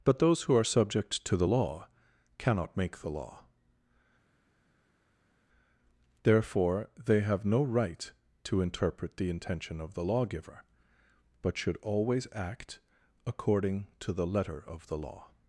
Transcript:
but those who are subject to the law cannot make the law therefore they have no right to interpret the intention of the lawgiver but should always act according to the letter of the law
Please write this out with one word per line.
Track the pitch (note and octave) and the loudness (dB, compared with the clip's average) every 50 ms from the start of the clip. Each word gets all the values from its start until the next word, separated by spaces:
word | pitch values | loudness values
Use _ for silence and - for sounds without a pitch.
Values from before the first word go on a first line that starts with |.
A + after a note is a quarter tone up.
| _ | _
but | C#3 C3 - | 2 4 6
those | D#3 E3 E3+ - - | 4 4 4 2 2
who | - C3+ | 4 4
are | A2+ A2 | 4 4
subject | - - B2 G#2+ G2+ - A2 - - - - _ | 4 4 2 2 4 0 -2 -2 -2 -6 -8 _
to | - G#2+ | -2 2
the | F2 F2+ | 2 4
law | G2 A2+ C3 G#2+ F2+ D#2 D#2+ - - _ _ _ _ _ _ _ _ _ | 4 4 2 0 -2 -4 -10 -14 -20 _ _ _ _ _ _ _ _ _
cannot | - - C3 A2 F#2+ D#2+ - _ | -4 0 0 0 0 -2 -4 _
make | G2+ F#2+ E2+ - - | -4 -4 -4 -4 -8
the | - - | -8 -8
law | D2+ D2+ B1+ - - - - _ _ _ _ _ _ _ _ _ _ _ _ _ _ _ _ _ _ _ _ _ _ _ _ _ _ _ _ _ _ _ _ _ _ _ _ _ _ _ _ _ _ _ _ _ _ _ _ _ _ _ _ _ _ _ _ | -8 -8 -10 -12 -16 -20 -20 _ _ _ _ _ _ _ _ _ _ _ _ _ _ _ _ _ _ _ _ _ _ _ _ _ _ _ _ _ _ _ _ _ _ _ _ _ _ _ _ _ _ _ _ _ _ _ _ _ _ _ _ _ _ _ _
therefore | A2+ A2 A2 A2 - - G#2 F#2 F2 F2+ G2+ A2+ - _ | 6 6 6 4 2 2 2 4 4 2 0 -4 -8 _
they | - A#2+ - A2 G#2 | -8 2 2 4 4
have | G2+ G#2 G#2 F#2 G#2+ | 4 2 0 0 2
no | G2+ A2 B2+ | 2 2 2
right | D3 C3 A2+ A#2+ A2+ F2 E2 - - - - _ _ _ _ _ _ | 2 2 0 0 0 -2 -4 -10 -14 -16 -16 _ _ _ _ _ _
to | - A2 F#2+ | -2 0 2
interpret | F2+ F2 - - G2 E2+ - - F2 E2 _ | 2 0 0 0 -2 -2 -2 -4 -10 -10 _
the | - G2 F2+ | -4 -4 -4
intention | E2+ E2 - - F2+ D#2+ - - D#2+ D#2+ | -4 -4 -4 -6 -6 -6 -6 -8 -8 -10
of | D#2+ D#2+ - | -10 -8 -6
the | F2+ E2+ | -6 -2
lawgiver | F2+ A2 B2+ B2+ G2 F#2+ D#2 - - - - - _ _ _ _ _ _ _ _ _ _ _ _ _ _ _ | 0 0 0 0 -2 -4 -8 -10 -12 -20 -20 -20 _ _ _ _ _ _ _ _ _ _ _ _ _ _ _
but | - F#2 - | -2 -2 -2
should | - - F#2 E2+ | 0 -2 -2 -4
always | - - G#2+ G#2 G#2 G#2+ A#2+ B2 B2+ B2 - | -2 -4 -2 0 0 2 2 0 -2 -2 -6
act | - A2 F#2 F2+ A#2+ _ - - - - _ _ _ _ _ _ _ _ _ | -8 -8 -8 -8 -8 _ -16 -18 -18 -20 _ _ _ _ _ _ _ _ _
according | A#2 - - - - G#2 G2+ G2 G2 F#2+ G2 G2+ - _ _ | -8 -8 -2 0 2 2 2 2 0 -2 -4 -6 -10 _ _
to | - - | -6 -6
the | F2 F2+ F2 | -2 -2 -2
letter | E2+ G2+ G#2 F#2 - D#2+ D2 | 0 0 -2 -2 -2 -6 -10
of | - - E2+ E2 - | -12 -14 -16 -16 -8
the | - D#2+ | -8 -6
law | D2+ D#2 - - G2 - - _ _ _ | -6 -6 -8 -12 -16 -20 -20 _ _ _